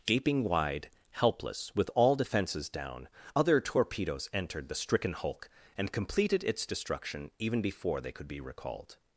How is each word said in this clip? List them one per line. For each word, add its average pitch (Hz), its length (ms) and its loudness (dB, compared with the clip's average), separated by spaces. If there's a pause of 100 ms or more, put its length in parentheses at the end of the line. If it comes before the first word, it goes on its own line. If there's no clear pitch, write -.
Gaping 135 360 4
wide, 76 460 2 (220)
helpless, - 640 0
with 98 180 2
all 127 220 6
defenses 101 540 0
down, 65 380 -8 (260)
other 151 260 6
torpedoes 95 720 0
entered 82 360 -4
the 76 80 -6
stricken - 360 0
hulk - 380 -6 (260)
and 98 160 -4
completed 196 520 0
its - 220 -2
destruction - 720 -6
even 113 220 0
before 92 400 -2
they 62 120 -8
could 71 160 -12
be 71 120 -8
recalled. 65 580 -10 (180)